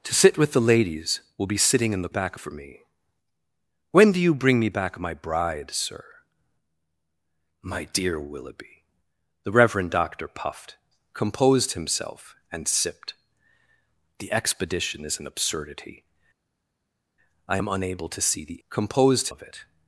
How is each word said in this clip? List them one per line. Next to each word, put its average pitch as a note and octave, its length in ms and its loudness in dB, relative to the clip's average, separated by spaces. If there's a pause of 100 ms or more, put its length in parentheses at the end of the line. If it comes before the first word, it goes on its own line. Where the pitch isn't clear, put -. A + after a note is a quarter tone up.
To - 100 -4
sit - 220 8
with D3+ 160 2
the C3 80 4
ladies G#2+ 600 2 (160)
will G2 100 -4
be G2+ 100 -2
sitting A2+ 360 2
in F#2+ 80 -4
the F2 80 -6
back F#2+ 300 -4
for - 160 -14
me. C#2+ 300 -16 (1080)
When G#3 200 8
do F3+ 80 0
you F3 160 4
bring B2+ 240 4
me A2 100 2
back F#2+ 300 -4
my F2 160 -6
bride, D#2+ 560 -4
sir?" - 340 -8 (1600)
"My F#2 220 -8
dear F2 340 -2
Willoughby!" C#2+ 640 -14 (600)
The G2+ 80 -4
Reverend G2+ 400 6
Doctor E2 340 -2
puffed, - 480 -10 (380)
composed C3 640 2
himself, - 600 -8 (160)
and E2 160 -8
sipped. - 480 -4 (1040)
"The G2+ 140 -8
expedition F2 720 -4
is D2+ 160 -6
an D2 80 -12
absurdity. - 760 -8 (1400)
I F#2+ 120 -2
am G2+ 120 -2
unable F#2 420 -4
to G2 120 -8
see - 220 -2
the E2 240 -14
composed C3 640 2
of - 120 -16
it. - 240 -20 (220)